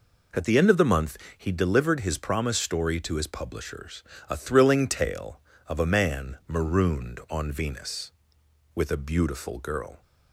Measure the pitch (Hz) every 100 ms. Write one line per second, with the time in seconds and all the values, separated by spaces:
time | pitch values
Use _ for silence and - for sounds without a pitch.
0 | _ _ _ 104 92 117 196 180 151 82
1 | 78 - - - - 90 92 113 156 151
2 | 92 - - 107 120 113 - 82 82 82
3 | - 78 76 - 60 57 - - - -
4 | _ - - - - 131 135 139 135 -
5 | 58 50 - - _ _ - 78 82 101
6 | 92 67 65 69 - 80 78 92 90 73
7 | 60 60 - 80 76 71 76 64 - -
8 | - _ _ _ _ _ _ - 80 73
9 | 69 85 80 67 - - - 73 53 -
10 | _ _ _